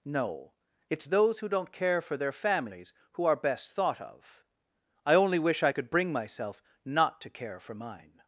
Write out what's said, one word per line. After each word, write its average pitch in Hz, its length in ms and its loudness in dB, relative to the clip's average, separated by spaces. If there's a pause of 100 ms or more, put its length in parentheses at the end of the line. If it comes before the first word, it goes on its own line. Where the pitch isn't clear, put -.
No: 104 500 -4 (360)
it's 156 160 -4
those 214 340 2
who 208 100 -8
don't 185 220 -4
care 180 300 0
for 156 160 -6
their 139 140 -2
families 127 640 -4 (200)
who 175 120 -2
are 156 100 6
best 135 360 -2
thought 180 300 -2
of. - 420 -18 (640)
I 147 80 6
only 185 240 6
wish 160 260 2
I 147 80 6
could 135 220 -2
bring 175 220 2
myself 110 500 -6 (220)
not 147 360 2
to 123 80 -14
care 104 300 -10
for 113 160 -12
mine. 104 380 -14 (140)